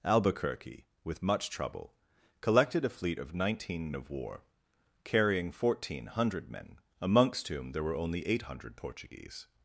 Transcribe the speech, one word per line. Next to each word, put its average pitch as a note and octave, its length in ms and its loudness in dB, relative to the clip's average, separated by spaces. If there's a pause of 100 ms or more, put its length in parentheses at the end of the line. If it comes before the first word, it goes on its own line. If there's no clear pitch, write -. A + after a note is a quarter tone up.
Albuquerque F#2 800 0 (180)
with E2 180 -4
much G2 280 0
trouble G1+ 440 -6 (480)
collected C3 420 4
a B2+ 60 0
fleet F2 300 -2
of C#2+ 160 -10
nineteen F2+ 600 -2
of C2+ 160 -10
war, B1 320 -8 (640)
carrying G2 460 4
fourteen D#2+ 580 -2
hundred G#2+ 440 0
men, G1+ 260 -12 (240)
amongst A#2 480 4
whom C2+ 240 -6
there D#2 120 -2
were D#2+ 100 0
only E2 320 -2
eight A2+ 160 0
hundred B1+ 340 -12
Portuguese. - 680 -14 (180)